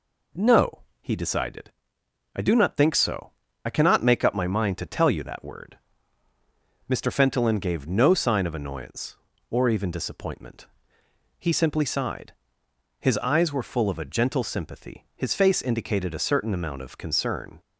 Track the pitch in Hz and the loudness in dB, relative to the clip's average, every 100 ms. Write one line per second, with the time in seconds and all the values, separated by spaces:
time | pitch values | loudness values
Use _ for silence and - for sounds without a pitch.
0 | _ _ _ - 220 214 - - - _ | _ _ _ -2 4 6 4 -4 -20 _
1 | - 104 87 82 62 - - _ _ _ | -4 -2 0 -2 -4 -8 -18 _ _ _
2 | _ _ _ - 104 240 190 - 151 - | _ _ _ -2 2 4 4 4 2 2
3 | - 64 - _ _ _ 117 - 160 202 | -2 -4 -12 _ _ _ -4 2 4 4
4 | 120 120 117 101 90 101 107 92 87 - | 4 4 2 2 0 0 0 -2 -6 0
5 | 165 85 65 - 71 50 50 - _ _ | 2 2 -4 -10 -12 -14 -18 -20 _ _
6 | _ _ _ _ _ _ _ _ - 127 | _ _ _ _ _ _ _ _ -4 -2
7 | 127 - 135 127 117 107 90 82 71 95 | 0 2 2 2 2 0 -2 -4 -2 2
8 | 143 180 - 104 90 78 71 69 60 - | 4 4 2 0 0 -4 -8 -8 -10 -12
9 | - _ _ _ _ 120 127 110 95 82 | -14 _ _ _ _ 0 0 0 -2 -4
10 | - - 90 - 57 - - _ _ _ | -8 -8 -8 -8 -14 -18 -20 _ _ _
11 | _ _ _ _ 170 160 160 156 147 - | _ _ _ _ -2 0 0 0 -2 -2
12 | 123 55 - _ _ _ _ _ _ _ | -4 -6 -12 _ _ _ _ _ _ _
13 | 135 107 120 151 170 143 - 123 104 82 | 0 0 0 2 2 -2 -4 0 0 0
14 | 71 - 123 135 117 - 82 71 - - | -4 0 0 0 -2 -4 -6 -10 -14 -16
15 | _ _ 123 - 196 180 131 110 - 101 | _ _ -6 2 2 2 0 -2 0 -2
16 | 90 80 - 143 110 92 80 67 65 - | -2 -4 -2 -2 0 -2 -4 -6 -10 -10
17 | 80 98 123 80 50 - _ | -4 -2 -2 -4 -8 -18 _